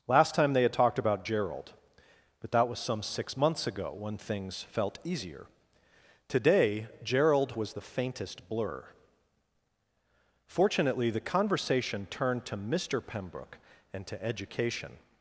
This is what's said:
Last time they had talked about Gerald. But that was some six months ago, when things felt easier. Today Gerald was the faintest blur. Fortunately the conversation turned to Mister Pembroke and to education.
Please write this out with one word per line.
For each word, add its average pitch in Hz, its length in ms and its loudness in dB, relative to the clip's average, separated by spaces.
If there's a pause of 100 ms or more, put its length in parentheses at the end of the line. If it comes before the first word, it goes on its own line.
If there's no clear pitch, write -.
Last 143 280 6
time 143 180 4
they 127 100 6
had 117 100 4
talked 123 260 4
about 104 260 0
Gerald. 92 500 -4 (640)
But - 120 -8
that 120 160 4
was 117 120 -6
some 107 220 -4
six - 340 -6
months 151 320 0
ago, 95 240 -6
when 104 260 -8
things 98 460 -6
felt - 400 -4
easier. 101 440 -8 (800)
Today 113 600 4 (160)
Gerald 135 540 2
was 110 180 -4
the 101 80 -8
faintest 120 680 -6
blur. 95 360 -4 (1600)
Fortunately 139 640 2
the 107 120 -2
conversation 139 920 0
turned 127 340 -2
to 107 120 -6
Mister 120 440 -2
Pembroke 90 580 -10 (340)
and 95 140 -8
to 92 160 -8
education. 113 720 -4 (240)